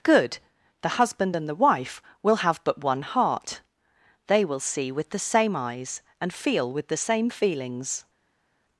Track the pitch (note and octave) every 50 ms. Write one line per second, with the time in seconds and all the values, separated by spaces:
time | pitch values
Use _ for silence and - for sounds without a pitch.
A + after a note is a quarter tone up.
0 | _ - D#4+ A#3 C3+ A#2+ - - _ _ _ _ _ _ _ _ - E3 - -
1 | B3 A#3+ - - G3 F#3+ F3+ E3 D#3 D3+ D3 E3+ C4 C#4+ G3+ C3 B2+ - - -
2 | _ - _ _ - G3+ A3+ - - F3 D#3+ - _ D#3+ - - C3 C#3 B2+ C3+
3 | C#3 - - B3+ A3+ E3 B2+ - - - - - _ _ _ _ _ _ _ _
4 | _ _ _ _ _ - G3 G#3+ G3+ D#3 C#3 C3+ - - - D3+ C3+ C3 C3 D3
5 | D#3 _ - G3 - - - A3+ A3 A3 F#3+ D3 B2 A#2+ A#2+ B2+ B2+ - - -
6 | _ _ _ _ - F#3 - - - - B3 E3 B2+ B2 C3 D3 - - D#3+ -
7 | - - A3+ A3 A3+ A#3+ - - G#3+ G3 E3 C#3 B2+ B2 B2 B2 C3+ - - -
8 | - _ _ _ _ _ _ _ _ _ _ _ _ _ _